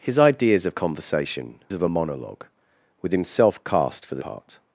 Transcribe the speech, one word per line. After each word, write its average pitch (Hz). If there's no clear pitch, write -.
His 127
ideas 123
of 87
conversation 73
of 87
a 85
monologue, 73
with 90
himself 92
cast 76
for -
the 67
part. -